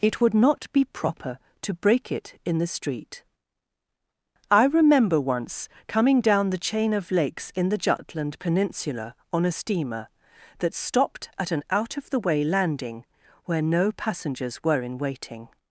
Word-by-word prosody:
It 215 +3 +2
would 235 -1 +5
not 250 +7 +4
be 275 -1 +4
proper 155 - -5 0.2
to 200 - -3
break 210 +8 +2
it - - -7
in 170 -1 0
the 170 +1 0
street. 140 -8 -6 1.3
I 205 +2 +8
remember 275 - +6
once 125 -4 -3 0.2
coming 250 +4 +4
down 200 -3 +3
the 185 - -1
chain 220 +4 0
of 200 -4 -3
lakes 165 -7 -1
in 180 0 0
the 210 +3 0
Jutland 150 -7 -2
peninsula 165 - -2 0.2
on 170 +1 +2
a 180 - +2
steamer 150 - -4 0.5
that - - -1
stopped - - 0
at 190 -2 -3
an 150 -3 -1
out 220 +8 0
of 285 - -8
the 265 - +1
way 160 -8 +1
landing 150 -9 -1 0.4
where 165 -3 -1
no 170 +6 +2
passengers 145 - -5
were 155 -5 +2
in 125 +1 -7
waiting. 125 -5 -7
175 Hz, 160 wpm, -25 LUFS, 145-215 Hz, 1.3 s, I